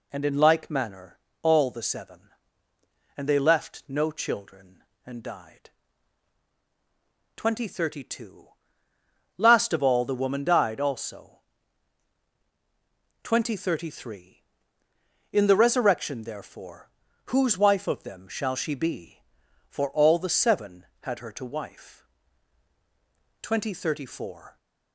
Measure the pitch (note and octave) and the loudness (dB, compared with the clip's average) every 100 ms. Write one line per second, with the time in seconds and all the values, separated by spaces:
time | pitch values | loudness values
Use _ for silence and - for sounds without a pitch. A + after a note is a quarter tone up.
0 | _ C#3+ C#3+ C#3+ D3+ E3 - C#3+ A2+ F#2+ | _ -4 -2 4 6 4 0 -4 -4 -8
1 | F2+ _ _ _ D#3+ D#3+ C3+ A2+ - A2+ | -18 _ _ _ 4 4 4 -2 -8 -8
2 | G2 F2+ G2 _ _ _ _ _ _ _ | -10 -20 _ _ _ _ _ _ _ _
3 | _ - C#3 C#3+ C#3+ D#3+ - - - C#3 | _ -6 0 4 4 2 0 -18 -6 -2
4 | D#3 - - A2 G2 F#2+ F#2 F#2+ _ _ | -2 -2 -6 -6 -6 -20 -20 -20 _ _
5 | - A#2+ A#2+ G2 E2+ - - _ _ _ | -14 -12 -10 -12 -16 -20 -20 _ _ _
6 | _ _ _ _ _ _ _ _ _ _ | _ _ _ _ _ _ _ _ _ _
7 | _ _ _ - A3+ A3 A3+ - D#3+ D3 | _ _ _ -4 -4 -2 -6 -4 -6 -6
8 | C3 - G#2 F2+ - _ _ _ _ _ | -14 -14 -14 -16 -20 _ _ _ _ _
9 | _ _ _ - A3+ A#3 - D3+ C3+ B2 | _ _ _ 2 6 6 4 0 2 2
10 | B2 B2+ C3 C#3 C#3+ E3+ A#2 A2+ C#3+ B2+ | 0 -2 -2 -2 2 2 2 -2 -4 -4
11 | - F2+ F2 _ _ _ _ _ _ _ | -10 -12 -20 _ _ _ _ _ _ _
12 | _ _ _ _ _ _ _ _ _ _ | _ _ _ _ _ _ _ _ _ _
13 | _ _ - A#3 A3 G#3+ - E3 E3 - | _ _ -2 0 0 -4 -2 -2 -4 -10
14 | A#2+ G2+ F2+ _ _ _ _ _ _ _ | -12 -12 -14 _ _ _ _ _ _ _
15 | _ _ _ G#3 G3+ G3 A#3 B3+ G#3+ F3 | _ _ _ 2 6 6 6 6 4 2
16 | - B2 A2 G#2 - A2+ F#2 E2+ - _ | -2 -8 -8 -12 -14 -14 -14 -14 -20 _
17 | _ _ - C4 C4 F3 G3+ G3 - C#3 | _ _ -2 0 2 4 4 4 0 -4
18 | A2+ F#2 F#2 - C3+ C3 - C#3 E3 D3 | -6 -14 -14 -4 -4 -2 -4 -2 -2 -4
19 | E2+ _ _ _ _ _ _ - C#3 D3+ | -12 _ _ _ _ _ _ -4 -2 4
20 | D3+ E3+ E3+ - A#3+ G3 G2+ F2+ - _ | 4 4 0 0 2 0 -4 -16 -20 _
21 | - A#2+ A#2 - B2+ D3 G#2+ - - - | -10 -8 -10 -10 -8 -8 -10 -14 -20 -20
22 | _ _ _ _ _ _ _ _ _ _ | _ _ _ _ _ _ _ _ _ _
23 | _ _ _ _ - A3 A3 F3+ E3 D3 | _ _ _ _ -4 -4 -4 -4 -4 -4
24 | C3+ - G#2+ E2+ - _ _ _ _ | -8 -10 -10 -10 -20 _ _ _ _